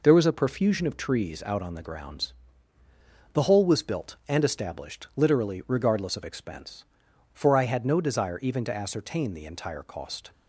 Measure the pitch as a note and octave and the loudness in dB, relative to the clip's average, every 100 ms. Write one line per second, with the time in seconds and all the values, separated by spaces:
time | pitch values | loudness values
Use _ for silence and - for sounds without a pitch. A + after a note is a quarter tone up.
0 | D3 E3+ D#3+ - C3 - G3 G3 E3+ - | 10 8 6 2 -2 2 0 2 -2 -4
1 | - B2+ F2+ D#2 G#2 G2+ F2+ E2 D#2+ D#2+ | -2 0 0 -6 -4 -4 -4 -10 -10 -10
2 | C#2+ D2 - - - _ _ _ _ _ | -10 -10 -12 -12 -20 _ _ _ _ _
3 | _ - _ - D3 G3 F3+ - - F#2 | _ -20 _ -2 4 6 6 2 2 -8
4 | - - - C#3+ C#3+ - F#2+ D2+ C#2+ - | -8 -18 -2 0 0 -2 -8 -8 -12 -14
5 | - - D3+ C#3 G#2 F#2 - B2+ A#2 A2 | -12 0 2 2 0 -6 -4 0 2 2
6 | F#2+ - E2 - - C#2 - - _ _ | -2 -8 -10 -14 -14 -14 -16 -20 _ _
7 | _ _ _ - D3 C3+ B2 B2+ A#2+ E3 | _ _ _ 0 4 4 2 0 0 0
8 | D#3 B2 F#2+ F2 C3 B2 A#2 G#2+ G2 A2 | 0 -2 -2 -2 -4 -2 -4 -6 -6 -8
9 | - E3 B2+ D#2+ D#2 E2 F#2 D2+ - D2 | -6 -4 -4 -6 -12 -10 -10 -10 -10 -12
10 | C2+ - - _ | -12 -14 -16 _